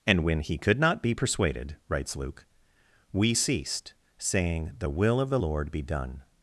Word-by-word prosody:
"And 90 -6 +6
when 80 -1 +1
he 75 - -4
could 105 +4 +3
not 160 +3 +4
be 120 -1 +2
persuaded," 75 - -1
writes - - -3
Luke, 70 -1 -9 0.7
"we 110 +4 +3
ceased, 115 -1 0 0.2
saying, 85 -4 0
The - - -3
will 105 - +3
of 135 0 0
the 135 -1 +2
Lord 75 - -1
be 75 -1 -5
done." 65 -3 -6
85 Hz, 175 wpm, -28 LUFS, 75-115 Hz, 0.7 s, And